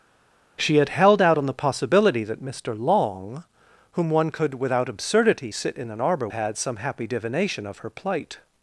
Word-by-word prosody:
She 155 Hz, -, +2 dB
had 145 Hz, -2 st, +5 dB
held 200 Hz, +2 st, +6 dB
out 165 Hz, -4 st, +6 dB
on 145 Hz, -, 0 dB
the 130 Hz, -, -3 dB
possibility 145 Hz, -, +2 dB
that 110 Hz, +1 st, -8 dB
Mister 130 Hz, -3 st, -8 dB
Long 120 Hz, -, -1 dB, 0.5 s
whom 175 Hz, -3 st, -1 dB
one 160 Hz, 0 st, +2 dB
could 150 Hz, -3 st, -3 dB
without 130 Hz, -1 st, -1 dB
absurdity 180 Hz, -, +1 dB
sit -, -, -5 dB
in 120 Hz, -4 st, -9 dB
an 105 Hz, +2 st, -10 dB
arbour 140 Hz, -, 0 dB
had 110 Hz, -1 st, -5 dB
some 130 Hz, +1 st, -3 dB
happy 120 Hz, 0 st, -7 dB
divination 125 Hz, -, -3 dB
of 100 Hz, -, -11 dB
her -, -, -11 dB
plight. -, -, -6 dB
135 Hz, 180 wpm, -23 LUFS, 115-165 Hz, 0.5 s, held